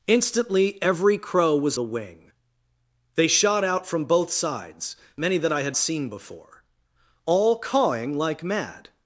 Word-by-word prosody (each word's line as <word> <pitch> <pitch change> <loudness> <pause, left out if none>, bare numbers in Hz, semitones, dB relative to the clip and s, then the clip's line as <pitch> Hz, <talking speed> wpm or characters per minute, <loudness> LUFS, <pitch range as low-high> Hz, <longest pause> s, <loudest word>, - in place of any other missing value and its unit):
Instantly 220 -4 +2
every 190 +3 +3
crow 170 -6 +1
was 145 -2 0
the 125 - -2
wing; 105 -8 -10 0.8
they 165 0 +4
shot 205 +5 +4
out 185 -1 -1
from 170 -4 -3
both 170 +1 +2
sides, - - -3 0.2
many 180 +5 0
that 165 -2 0
I 145 - 0
had 140 -1 -3
seen 150 -2 +1
before, 100 -3 -17 0.6
all 205 +7 +3
cawing 145 - -1
like 155 +1 -3
mad. 200 +4 -6
170 Hz, 145 wpm, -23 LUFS, 145-195 Hz, 0.8 s, they